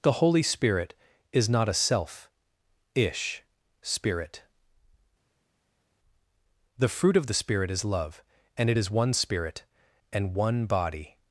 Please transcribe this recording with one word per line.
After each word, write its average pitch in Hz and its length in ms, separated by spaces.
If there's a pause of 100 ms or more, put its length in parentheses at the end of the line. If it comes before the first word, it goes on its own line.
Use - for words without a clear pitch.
The 143 100
Holy 165 280
Spirit 98 540 (360)
is 117 160
not 113 220
a 95 60
self - 520 (680)
ish - 480 (400)
Spirit. - 580 (2250)
The 123 120
fruit 185 280
of 156 80
the 110 80
Spirit 95 380
is 92 140
love 87 380 (320)
and 117 140
it 117 100
is 101 140
one 117 240
Spirit 85 480 (500)
and 98 220
one 113 320
body. 82 520 (120)